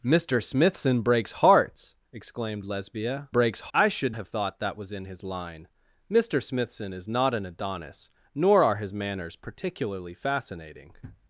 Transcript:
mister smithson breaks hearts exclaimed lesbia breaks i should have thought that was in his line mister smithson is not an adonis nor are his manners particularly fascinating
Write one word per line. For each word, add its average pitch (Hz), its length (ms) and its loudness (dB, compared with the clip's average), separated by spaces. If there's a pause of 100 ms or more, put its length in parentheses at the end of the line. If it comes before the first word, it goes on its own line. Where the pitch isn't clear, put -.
mister 127 380 4
smithson 131 600 2
breaks 120 420 2
hearts - 500 6 (180)
exclaimed 107 540 -6
lesbia 110 640 -4
breaks 120 420 2
i 190 140 6
should 127 300 -2
have 107 120 -8
thought 101 340 -4
that 98 180 -4
was 101 160 -10
in 95 100 -8
his 95 180 -12
line 87 460 -8 (400)
mister 208 320 2
smithson 113 540 -4
is 92 120 -10
not 123 280 0
an 104 100 -2
adonis 90 640 -10 (240)
nor 185 300 4
are 107 120 4
his 101 180 -6
manners 98 420 -6
particularly 98 800 -8
fascinating 85 840 -8 (340)